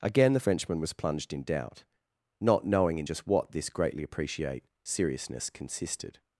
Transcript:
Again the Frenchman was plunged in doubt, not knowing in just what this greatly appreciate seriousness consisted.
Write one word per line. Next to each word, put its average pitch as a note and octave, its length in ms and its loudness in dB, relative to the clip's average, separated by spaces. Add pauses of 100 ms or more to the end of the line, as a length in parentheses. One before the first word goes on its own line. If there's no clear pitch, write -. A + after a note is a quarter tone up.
Again C3 320 6
the C3 60 4
Frenchman F2 440 0
was D#2+ 120 -4
plunged D2+ 400 -4
in C#2+ 100 -4
doubt, C2+ 420 -4 (560)
not G#2+ 240 4
knowing F#2 340 4
in D2+ 80 -4
just D#2+ 220 -6
what G2 260 2
this D#2 180 -4
greatly D2+ 340 -2
appreciate C#2+ 600 -6 (200)
seriousness C2 680 -4
consisted. - 720 -10 (200)